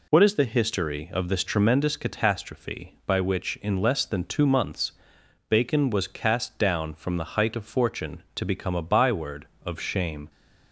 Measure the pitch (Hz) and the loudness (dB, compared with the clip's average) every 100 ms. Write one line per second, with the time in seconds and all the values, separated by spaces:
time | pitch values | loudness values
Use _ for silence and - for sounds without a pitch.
0 | _ 160 202 202 123 117 107 - 78 73 | _ 6 6 4 2 2 0 -2 -2 -4
1 | 78 92 90 95 - 107 104 131 147 - | -4 -4 0 -2 0 2 4 4 0 -4
2 | 120 - 107 98 - - - 82 82 - | -8 0 0 0 -8 -14 -12 -12 -12 -12
3 | - 95 92 92 - - 104 95 107 135 | -2 0 2 -2 -4 -6 -2 0 0 0
4 | - 95 87 - 147 135 80 - - _ | -2 -4 -2 0 2 2 0 -6 -10 _
5 | _ _ _ _ _ 110 123 151 139 104 | _ _ _ _ _ 2 2 2 2 0
6 | - - 113 120 - _ 101 85 80 78 | -2 -2 0 0 -4 _ 2 2 -4 -6
7 | - 87 80 - 110 110 - 127 120 - | -4 -2 -2 0 0 -2 -4 0 0 -2
8 | 78 82 _ - 95 92 95 90 82 110 | -8 -10 _ -6 -4 -2 -2 -2 2 2
9 | 127 95 73 71 - _ 90 82 - 98 | 2 0 -4 -10 -14 _ -10 -8 -4 -2
10 | 87 76 73 _ _ _ _ | -2 -6 -12 _ _ _ _